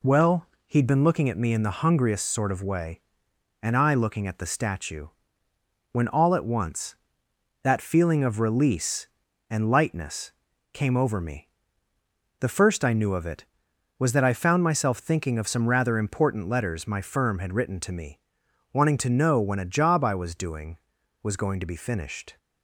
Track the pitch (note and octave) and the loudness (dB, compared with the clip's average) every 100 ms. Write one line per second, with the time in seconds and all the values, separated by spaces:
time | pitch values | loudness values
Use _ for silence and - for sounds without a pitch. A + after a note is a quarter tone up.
0 | C3 C#3+ E3+ F3 - _ _ D3 B2+ C3+ | 4 4 4 2 -4 _ _ 0 4 4
1 | D3+ E3 C3+ F2+ A#2 A2+ G#2+ F#2+ D#3+ E3 | 4 4 0 0 0 2 0 0 2 4
2 | A#2+ G2+ - - G2+ F#2 G2 F#2 E2 E2 | 2 0 -4 -2 -2 -2 -4 -4 -6 -10
3 | _ _ _ _ _ _ A2+ B2 D3+ C3+ | _ _ _ _ _ _ 0 2 4 2
4 | A2 G#2+ G2 - E2+ - A2 F#2+ - D#2 | 0 -2 -6 -6 -8 -4 -4 -4 -8 -12
5 | C#2+ _ _ _ _ _ _ _ _ A#2+ | -14 _ _ _ _ _ _ _ _ -4
6 | A#2+ D3 E3+ F3+ G#2+ A#2 E2 - - _ | -2 2 2 2 -2 -2 -2 -6 -12 _
7 | _ _ _ _ _ _ C3+ B2+ - D#3+ | _ _ _ _ _ _ 0 0 2 2
8 | E3+ D#3 C3 G#2+ A2+ A#2 D3 E2+ - - | 4 2 0 0 0 2 2 0 -4 -8
9 | - _ _ _ _ A2 A2 C3 D#3 E2+ | -12 _ _ _ _ -2 2 2 2 -4
10 | D2+ - - _ _ _ _ - C#3 B2 | -10 -12 -14 _ _ _ _ -4 0 2
11 | C3 G#2 D#2+ D2 _ _ _ _ _ _ | 0 -2 -6 -10 _ _ _ _ _ _
12 | _ _ _ _ B2+ - G#3 - C3 A2+ | _ _ _ _ -4 4 2 4 0 2
13 | G#2 F#2 E2 D2+ _ _ _ _ _ _ | 0 -2 -4 -10 _ _ _ _ _ _
14 | C3 C3+ C3 A#2+ E3+ F3+ E3+ D#3 C#3 A#2+ | 0 4 2 2 2 4 2 0 0 -2
15 | - D#3+ C#3+ A#2 G#2+ A#2+ A#2 B2 A#2+ A2+ | -2 -2 0 -2 -2 0 2 2 2 0
16 | G#2+ - D3+ A2 F2 B2 G2 D#2+ - G2+ | -2 2 0 0 -2 -2 -2 -6 -6 -6
17 | F#2 C#3+ B2 F#2+ F#2 G2 B2 F2+ - F2 | -4 -2 -2 -2 -4 -4 -4 -6 -8 -8
18 | D2 - _ _ _ _ _ C3+ D3 C#3+ | -10 -16 _ _ _ _ _ 2 2 2
19 | C3 A#2+ E3 C3+ G2+ G2 F2+ C#3 D#3 F3 | 0 2 4 2 0 -2 -2 0 2 2
20 | B2+ F#2+ F2 E2 F2+ D#2 D#2 E2 _ _ | 0 -2 -6 -6 -8 -8 -12 -16 _ _
21 | _ _ G#2+ G2 G2+ F#2+ E2+ F2 - A2+ | _ _ -8 -4 -4 -4 -6 -8 -4 -6
22 | C#2+ - - - _ _ | -6 -12 -16 -20 _ _